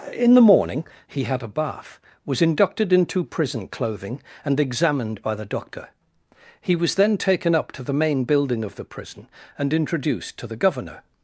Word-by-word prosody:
In 240 Hz, 0 st, +5 dB
the 250 Hz, -, +9 dB
morning 195 Hz, -, +5 dB, 0.2 s
he 135 Hz, -, -4 dB
had 130 Hz, 0 st, -3 dB
a -, -, -6 dB
bath, 155 Hz, +8 st, -6 dB, 0.3 s
was 135 Hz, 0 st, -2 dB
inducted 185 Hz, +4 st, +2 dB
into 180 Hz, 0 st, +3 dB
prison 155 Hz, -4 st, -4 dB
clothing, 115 Hz, +1 st, -6 dB, 0.2 s
and 140 Hz, 0 st, 0 dB
examined 130 Hz, -5 st, 0 dB
by 110 Hz, 0 st, -3 dB
the 105 Hz, 0 st, -8 dB
doctor. -, -, -8 dB, 0.7 s
He 180 Hz, -, +1 dB
was 170 Hz, 0 st, 0 dB
then 205 Hz, +1 st, +3 dB
taken 180 Hz, -3 st, +1 dB
up 160 Hz, -, -1 dB
to 130 Hz, -, -10 dB
the 140 Hz, -, -4 dB
main 145 Hz, -4 st, +1 dB
building 135 Hz, -5 st, +1 dB
of 105 Hz, -, -8 dB
the -, -, -9 dB
prison, -, -, -14 dB, 0.3 s
and 140 Hz, +1 st, -1 dB
introduced 155 Hz, -2 st, -2 dB
to 120 Hz, -, -9 dB
the 115 Hz, -, -8 dB
governor. 130 Hz, -1 st, -2 dB
145 Hz, 180 wpm, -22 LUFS, 125-170 Hz, 0.7 s, the